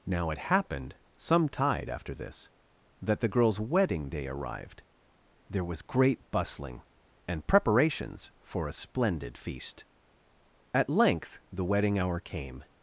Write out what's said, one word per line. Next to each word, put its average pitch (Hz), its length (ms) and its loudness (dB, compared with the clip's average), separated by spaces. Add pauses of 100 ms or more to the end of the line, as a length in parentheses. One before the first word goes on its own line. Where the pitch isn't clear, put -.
Now, 87 240 0
it 78 80 -2
happened, 139 580 -2 (220)
some 165 320 2
tide 127 400 -2
after - 240 -6
this, - 360 -10 (520)
that 101 180 0
the 117 80 0
girl's 107 320 4
wedding 113 500 0
day 69 180 -4
arrived. 62 560 -8 (680)
There 98 140 -2
was 85 180 -4
great 131 500 2
bustling, 69 500 -4 (460)
and 82 200 -4
preparations 117 840 2 (100)
for 82 260 -4
a 73 60 -4
splendid 85 640 -2
feast. - 480 -8 (880)
At 131 160 2
length 156 500 2 (120)
the 92 140 0
wedding 101 340 4
hour 92 220 2
came. 67 440 -8 (200)